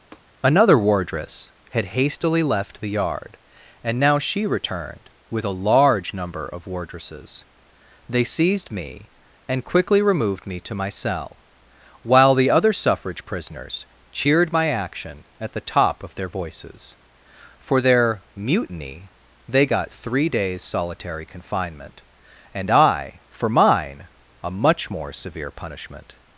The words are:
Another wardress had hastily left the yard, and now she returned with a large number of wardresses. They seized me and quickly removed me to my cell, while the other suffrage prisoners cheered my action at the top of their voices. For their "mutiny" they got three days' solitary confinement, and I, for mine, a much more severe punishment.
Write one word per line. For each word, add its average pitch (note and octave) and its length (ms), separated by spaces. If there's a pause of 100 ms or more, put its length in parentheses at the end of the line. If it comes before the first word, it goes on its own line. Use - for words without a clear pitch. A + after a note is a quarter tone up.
(420)
Another E3 360
wardress F#2+ 720 (200)
had G2+ 260
hastily D#3+ 460
left A2 360
the G#2+ 100
yard, F#2+ 480 (460)
and A#2 160
now C#3+ 200
she G3+ 280
returned F#2+ 640 (200)
with A2 140
a G2 160
large A2+ 540
number F2 340
of F2 180
wardresses. F2 800 (640)
They B2 160
seized F3+ 480
me E2 380 (400)
and C3 160
quickly G3 360
removed C3+ 460
me F#2 140
to - 140
my G2 140
cell, F#2 500 (640)
while C3 320
the B2+ 140
other F3 220
suffrage F#2+ 540
prisoners E2 600 (260)
cheered D#3+ 420
my D#3+ 160
action F2 560 (160)
at A2 100
the - 100
top - 420
of - 120
their F#2 140
voices. - 680 (640)
For C3 220
their A#2+ 420 (100)
"mutiny" F#2+ 800 (360)
they C3+ 180
got G#2 260
three C3+ 380
days' F#2+ 340
solitary F2 600
confinement, E2+ 760 (520)
and F#2+ 180
I, A2 480 (100)
for - 200
mine, F#2+ 580 (340)
a F2 100
much A#2+ 380
more D2+ 220
severe D#2 400
punishment. D2+ 640 (240)